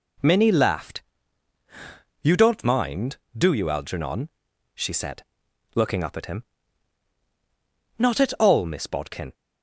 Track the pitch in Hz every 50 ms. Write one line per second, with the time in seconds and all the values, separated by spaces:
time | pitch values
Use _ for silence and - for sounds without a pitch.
0 | _ _ _ - - 147 175 196 220 226 196 151 127 101 80 78 - - - -
1 | _ _ _ _ _ _ _ _ _ _ _ _ _ _ - - - - - -
2 | _ _ _ _ - 147 180 - 226 233 220 - - 117 131 127 85 69 71 85
3 | 110 135 - _ _ _ _ 113 165 185 156 107 92 78 76 73 71 - - 85
4 | 78 67 73 104 143 - _ _ _ _ _ _ _ _ _ - - - - -
5 | - 73 69 - - _ _ _ _ _ _ _ _ _ _ 113 113 - - 92
6 | 85 78 - 82 - - 85 110 - _ _ _ _ _ _ _ _ _ _ _
7 | _ _ _ _ _ _ _ _ _ _ _ _ _ _ _ _ _ _ _ -
8 | 226 247 226 - 277 - - _ 220 208 160 113 90 82 78 71 - - - 71
9 | 76 - - - 76 67 _ _ _ _ _ _